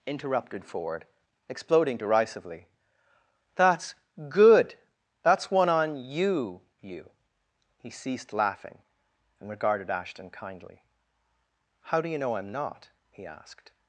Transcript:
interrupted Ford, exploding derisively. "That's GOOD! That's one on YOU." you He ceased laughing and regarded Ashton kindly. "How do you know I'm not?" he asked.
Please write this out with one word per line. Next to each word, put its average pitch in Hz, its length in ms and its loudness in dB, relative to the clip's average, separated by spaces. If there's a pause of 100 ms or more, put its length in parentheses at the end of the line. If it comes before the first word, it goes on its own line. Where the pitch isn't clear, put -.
interrupted 131 600 -6
Ford, 82 400 -8 (440)
exploding 143 480 0
derisively. 107 680 -2 (880)
"That's 185 400 2 (320)
GOOD! 202 480 8 (460)
That's 185 300 2
one 185 180 4
on 156 260 2
YOU." 135 680 -4 (200)
you 90 300 -14 (680)
He 120 120 -18
ceased 123 440 -8
laughing 101 460 -2 (600)
and 101 100 -16
regarded 104 400 -2
Ashton 95 400 -8
kindly. - 540 -16 (960)
"How 160 200 -2
do 165 80 -6
you 156 80 -4
know 127 180 -2
I'm 98 160 -6
not?" 131 380 -10 (200)
he 98 160 -18
asked. - 460 -20 (160)